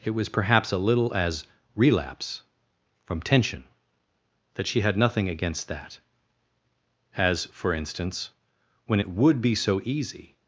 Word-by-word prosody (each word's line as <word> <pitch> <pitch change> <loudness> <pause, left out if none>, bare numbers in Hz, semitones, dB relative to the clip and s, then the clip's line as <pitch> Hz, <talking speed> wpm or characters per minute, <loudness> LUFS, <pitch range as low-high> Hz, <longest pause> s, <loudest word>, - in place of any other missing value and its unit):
It 110 - -2
was 110 -1 -2
perhaps 110 +2 +3
a 100 - 0
little 120 +4 +2
as 85 -4 -1 0.3
relapse - - +1 0.6
from 80 - -5
tension 125 +3 +2 0.9
that - - -4
she - - +1
had 105 -1 +1
nothing 110 -4 +2
against 85 -1 -4
that. - - -10 1.2
"As 90 -2 +2
for 90 - -4
instance 85 +3 -5 0.6
when 105 - +2
it 100 -1 0
WOULD 125 - +4
be 115 -2 +2
so 100 -2 +1
easy 135 +3 -6
100 Hz, 140 wpm, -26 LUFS, 90-115 Hz, 1.2 s, WOULD